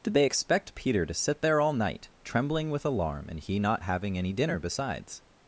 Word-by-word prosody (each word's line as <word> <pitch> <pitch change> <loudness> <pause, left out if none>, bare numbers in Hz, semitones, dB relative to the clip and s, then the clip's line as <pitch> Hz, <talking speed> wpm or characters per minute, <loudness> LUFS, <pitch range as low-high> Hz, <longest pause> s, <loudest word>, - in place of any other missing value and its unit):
Did 220 - -2
they 145 - +8
expect 135 - +2
Peter - - +1
to - - -7
sit 145 0 +1
there 155 -1 +5
all 150 +1 +4
night, 110 -7 -2
trembling 155 +6 0
with 145 0 -3
alarm 80 - -1
and 80 -1 -9
he 95 +6 -3
not 105 +1 +1
having 90 +1 -2
any 90 +1 -2
dinner - - +1
besides? - - -5
115 Hz, 210 wpm, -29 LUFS, 95-150 Hz, -, they